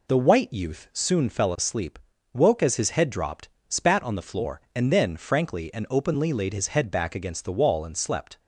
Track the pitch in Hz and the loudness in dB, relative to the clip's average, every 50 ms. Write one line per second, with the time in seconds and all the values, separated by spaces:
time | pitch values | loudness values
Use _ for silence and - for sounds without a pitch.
0 | _ - 147 127 127 147 202 269 247 - 127 98 87 80 78 - - _ _ - | _ 2 2 4 6 6 6 6 4 -2 -4 -6 -4 -4 -6 -10 -14 _ _ -6
1 | - - 180 170 139 107 - - 110 95 87 - - - - 117 92 73 _ - | -2 0 2 2 2 0 0 0 0 0 0 -2 -4 -4 -2 -4 -4 -4 _ -16
2 | - _ _ _ _ _ - 120 151 208 240 - 175 135 - - 110 - - 156 | -20 _ _ _ _ _ 2 4 6 6 6 4 2 0 2 0 -2 0 2 0
3 | 165 135 104 92 80 73 76 - - - _ _ _ _ - - _ 170 185 202 | 0 0 0 -4 -4 -4 -6 -10 -16 -20 _ _ _ _ -8 0 _ 2 2 2
4 | - 120 104 92 - - - 95 80 73 67 - _ _ _ 123 123 131 180 202 | 0 -4 -4 -4 -6 -6 -6 -4 -4 -4 -6 -10 _ _ _ -2 0 2 4 2
5 | 139 92 82 80 - - 139 147 170 - - 87 80 78 - 113 104 - 127 135 | 2 0 -2 -8 -4 -2 0 0 0 -2 -4 -8 -8 -6 -8 -8 -6 -2 -2 0
6 | 139 170 156 139 151 165 147 110 98 95 101 98 98 - - 151 120 101 - 90 | 0 0 -2 0 0 0 0 -2 -2 -2 -2 -4 -6 0 0 0 0 0 -2 -2
7 | 85 82 - 101 87 90 82 - - - 90 104 147 139 87 78 78 82 80 - | -2 -2 -4 -6 -6 -6 -8 -6 -6 -4 0 2 2 2 2 0 -4 -6 -6 -6
8 | - - 131 78 - - - _ _ | -4 -4 -4 -4 -6 -10 -20 _ _